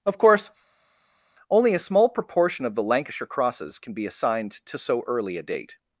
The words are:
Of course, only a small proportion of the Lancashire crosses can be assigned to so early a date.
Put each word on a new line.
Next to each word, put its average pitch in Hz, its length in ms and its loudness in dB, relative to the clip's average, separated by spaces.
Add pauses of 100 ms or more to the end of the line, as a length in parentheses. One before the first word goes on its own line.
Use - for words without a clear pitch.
Of 196 120 -2
course, 214 320 6 (1000)
only 226 240 4
a 185 40 -2
small 202 300 4
proportion 175 580 0
of 107 100 -4
the 113 80 0
Lancashire 123 440 -2
crosses 123 500 -4
can 113 160 -14
be 104 120 -6
assigned 113 460 -2
to - 260 -12
so 120 280 -2
early 104 300 -4
a 80 80 -8
date. - 340 -10 (220)